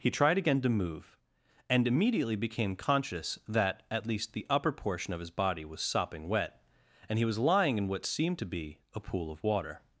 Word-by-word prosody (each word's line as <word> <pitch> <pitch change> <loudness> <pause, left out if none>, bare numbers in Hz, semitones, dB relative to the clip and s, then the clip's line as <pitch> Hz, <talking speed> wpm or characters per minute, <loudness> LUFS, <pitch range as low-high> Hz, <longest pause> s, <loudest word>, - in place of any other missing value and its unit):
He 125 - +4
tried 150 +8 +5
again 140 -7 +3
to 130 - +2
move, 90 -9 -2 0.5
and 125 -1 +5
immediately 135 - +3
became 110 -2 -2
conscious 95 - 0
that 110 -1 +1
at 115 0 -2
least 110 -2 -2
the - - -6
upper - - +3
portion - - -4
of 85 - -5
his 85 0 -8
body 90 -2 -1
was 80 +1 -12
sopping 80 0 -1
wet, 110 +2 -2 0.4
and 110 +1 0
he 115 - +3
was 110 -2 0
lying 160 - +4
in 100 -1 0
what 95 0 -3
seemed 170 +3 0
to - - -3
be 80 -3 -7 0.2
a - - -4
pool 85 -4 -5
of 80 0 -12
water. 105 -2 -1
110 Hz, 205 wpm, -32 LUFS, 90-125 Hz, 0.5 s, tried